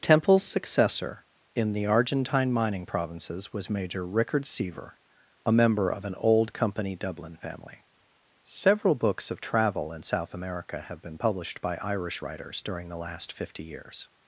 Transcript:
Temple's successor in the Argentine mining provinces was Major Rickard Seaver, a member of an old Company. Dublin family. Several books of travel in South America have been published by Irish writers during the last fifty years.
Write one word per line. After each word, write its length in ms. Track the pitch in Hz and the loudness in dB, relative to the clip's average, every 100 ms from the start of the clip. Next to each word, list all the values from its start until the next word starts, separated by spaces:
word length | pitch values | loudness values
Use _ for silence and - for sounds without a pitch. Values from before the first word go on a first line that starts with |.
Temple's 400 | - 156 - 190 | 8 6 8 6
successor 840 | - - - - 107 - - - _ _ _ | 6 -2 0 2 4 2 -4 -8 _ _ _
in 200 | - 107 | -2 0
the 120 | 104 | 0
Argentine 640 | 104 110 123 139 127 135 131 | 2 2 4 0 0 0 2
mining 360 | 120 113 98 90 | 0 0 -2 -4
provinces 640 | 92 82 85 - 90 - | -4 -4 -6 -6 -6 -6
was 160 | 104 92 | -8 -4
Major 340 | 101 92 95 | -4 -2 -6
Rickard 440 | 90 104 117 147 - | -2 0 0 0 0
Seaver, 500 | - 92 82 101 _ _ _ _ _ | -2 -2 -6 -16 _ _ _ _ _
a 60 | - | 2
member 400 | 113 117 104 95 | 6 6 4 0
of 140 | - | 0
an 100 | 98 | -6
old 380 | 92 113 110 110 | 0 4 4 2
Company. 420 | - 107 101 98 | 0 -2 0 -4
Dublin 420 | 92 95 80 82 85 | -4 -6 -6 -12 -12
family. 460 | 90 - - - _ _ _ _ _ _ | -12 -12 -16 -20 _ _ _ _ _ _
Several 540 | - - 190 214 196 | -4 2 4 4 2
books 340 | 139 110 95 - | 4 2 2 -2
of 100 | - | -4
travel 540 | - 113 110 92 78 | 0 2 2 0 -6
in 80 | 82 | -4
South 320 | - 90 85 | -2 -2 -4
America 480 | 90 92 87 - 78 - | -6 -6 -6 -6 -10 -8
have 160 | 80 | -12
been 160 | 85 80 | -10 -2
published 420 | 117 95 85 - | -2 0 -6 -6
by 160 | 90 85 | -4 -4
Irish 460 | 101 101 87 - | -4 -4 -4 -6
writers 400 | 73 78 76 - | -8 -10 -8 -6
during 260 | - 90 87 | -6 -6 -8
the 160 | 85 | -8
last 300 | 85 85 - | -8 -6 -8
fifty 320 | - 85 - | -6 -8 -8
years. 440 | 80 67 - - - _ | -10 -12 -6 -6 -6 _